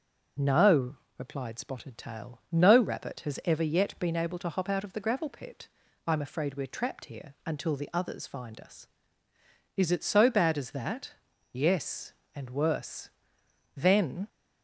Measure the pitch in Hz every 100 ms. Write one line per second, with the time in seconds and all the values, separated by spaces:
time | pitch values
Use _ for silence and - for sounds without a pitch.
0 | _ _ _ - 139 139 202 151 123 127
1 | _ - 123 143 120 113 - 127 - 117
2 | 117 113 110 117 _ 165 180 240 170 113
3 | - - 151 139 - 156 160 165 196 -
4 | 175 165 165 175 175 - 185 196 185 208
5 | 208 254 302 - - - - _ _ _
6 | - 156 143 - 147 135 135 - 254 -
7 | - 113 - - - 151 165 139 143 170
8 | 180 - - 135 120 110 - - - _
9 | _ _ _ _ _ _ _ - 160 175
10 | - 208 247 233 170 151 131 135 120 247
11 | - - _ _ _ 123 156 185 - -
12 | - _ _ 143 123 127 160 127 - -
13 | - _ _ _ _ _ _ - 165 202
14 | 156 - 208 _ _ _